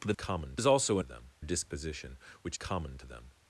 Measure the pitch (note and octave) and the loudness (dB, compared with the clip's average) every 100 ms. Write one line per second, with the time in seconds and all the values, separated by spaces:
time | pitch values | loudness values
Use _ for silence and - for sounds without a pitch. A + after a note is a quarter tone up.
0 | G#2 G#2 - F#2 C#2+ B1+ C3+ C3+ - G2 | 2 0 0 -2 -2 2 6 6 6 2
1 | F2 A#1+ A#1+ _ D2+ F2 - C#2+ D#2 - | 2 -8 -16 _ -4 -2 -2 -6 -6 -6
2 | C2 C2 - - - - - F#2+ D2 C2 | -10 -14 -18 -10 -8 -8 -2 -2 -2 -8
3 | B1+ A#1+ A#1+ _ | -12 -16 -16 _